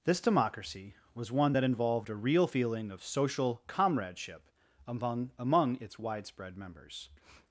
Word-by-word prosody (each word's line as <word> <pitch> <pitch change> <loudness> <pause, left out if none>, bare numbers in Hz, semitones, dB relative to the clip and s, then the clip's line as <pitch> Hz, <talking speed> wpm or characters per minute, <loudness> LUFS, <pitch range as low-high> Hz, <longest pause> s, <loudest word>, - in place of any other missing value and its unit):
This 175 +2 +2
democracy 100 - 0 0.2
was 120 -1 -9
one 145 +2 +4
that 135 -1 +3
involved 115 -3 +1
a 110 - -6
real 150 +11 +4
feeling 115 -7 -2
of 95 -1 -14
social 135 -3 -1
comradeship 130 - -1 0.4
among 120 +1 -4
among 130 0 +3
its 110 -5 -14
widespread 105 -4 -8
members. 90 -8 -14
120 Hz, 135 wpm, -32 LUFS, 105-135 Hz, 0.4 s, one